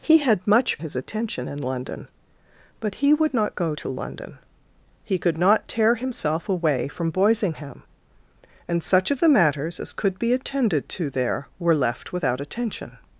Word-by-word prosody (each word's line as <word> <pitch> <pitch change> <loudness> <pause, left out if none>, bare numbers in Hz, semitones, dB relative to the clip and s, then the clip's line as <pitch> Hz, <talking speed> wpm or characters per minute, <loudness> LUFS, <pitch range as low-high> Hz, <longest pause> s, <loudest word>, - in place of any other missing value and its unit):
He 320 0 +7
had 225 - +1
much 215 - +3
his 155 -3 -7
attention 210 - -4
in 145 - -6
London, 130 -1 -5 0.7
but 210 -3 -3
he 285 +1 +4
would 310 -1 +2
not 215 -4 0
go 165 -4 -1
to 150 - -6
London. 130 - -7 0.7
He 190 - -1
could 170 -2 0
not 190 +6 +3
tear 225 +1 +3
himself 215 -10 -2
away 160 -9 +1
from 165 +2 -3
Boisingham, 190 - 0 0.9
and 170 0 0
such 185 - +3
of 280 - 0
the 330 - +5
matters 160 - +3
as - - -4
could 190 -2 -1
be 235 +3 0
attended 250 - 0
to 165 -6 -3
there 130 +1 -2
were 170 -2 +3
left 125 +3 -2
without 135 -7 0
attention. 220 +10 -5
180 Hz, 170 wpm, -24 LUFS, 150-225 Hz, 0.9 s, He